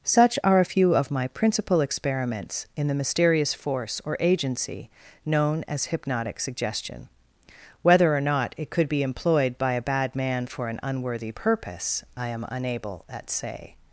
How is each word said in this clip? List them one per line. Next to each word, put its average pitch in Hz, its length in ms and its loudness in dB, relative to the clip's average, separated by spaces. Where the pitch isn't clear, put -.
Such - 400 4
are 190 160 6
a 180 60 4
few 180 300 4
of 135 160 2
my 131 160 -2
principal 208 540 2
experiments 127 840 -4
in 147 120 0
the 143 80 0
mysterious 156 580 2
force 131 500 -4
or 151 160 -4
agency 131 680 0
known 151 420 0
as 147 180 -4
hypnotic 120 540 -4
suggestion. - 680 -6
Whether 175 340 6
or 143 60 0
not 143 360 0
it 156 120 -8
could 160 200 0
be 143 140 0
employed 135 540 2
by 131 160 0
a 123 80 -2
bad 135 340 -2
man 131 320 -2
for 123 200 -6
an 113 160 -6
unworthy 123 480 -4
purpose - 760 -4
I 123 120 -6
am 117 200 -6
unable 120 600 -6
at - 220 -12
say. 110 440 -8